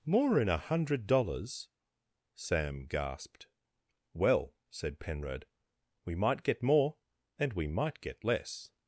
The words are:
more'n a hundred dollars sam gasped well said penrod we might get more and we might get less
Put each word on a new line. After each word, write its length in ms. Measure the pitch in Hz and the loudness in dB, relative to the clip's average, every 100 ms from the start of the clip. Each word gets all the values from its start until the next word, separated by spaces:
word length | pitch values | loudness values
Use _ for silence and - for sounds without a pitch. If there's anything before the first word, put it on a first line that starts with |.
more'n 440 | - 208 285 180 104 | 2 2 4 4 4
a 80 | 82 | 0
hundred 480 | - 165 151 139 | 0 -2 0 -2
dollars 640 | 101 131 104 65 107 - - _ _ _ _ _ _ | 4 2 4 -4 -6 -10 -14 _ _ _ _ _ _
sam 520 | - - 82 73 69 | -16 -2 0 0 -6
gasped 640 | 67 78 69 65 - _ - _ _ _ _ _ _ | -4 -4 -4 -6 -14 _ -20 _ _ _ _ _ _
well 400 | 82 107 123 - _ _ | 0 4 4 0 _ _
said 300 | - 78 73 | -8 -6 -6
penrod 460 | - 73 71 65 - _ _ _ _ _ | -8 -6 -6 -8 -10 _ _ _ _ _
we 100 | - | -8
might 280 | 85 107 139 | -2 0 0
get 200 | - 117 | -2 0
more 340 | 120 151 139 - _ _ _ - | 4 4 4 -2 _ _ _ -6
and 160 | 143 | -4
we 140 | 92 76 | -2 -2
might 340 | 85 151 - | -2 -4 -6
get 240 | 67 - | -12 -4
less 480 | 107 117 - - - _ | -2 -2 -4 -14 -16 _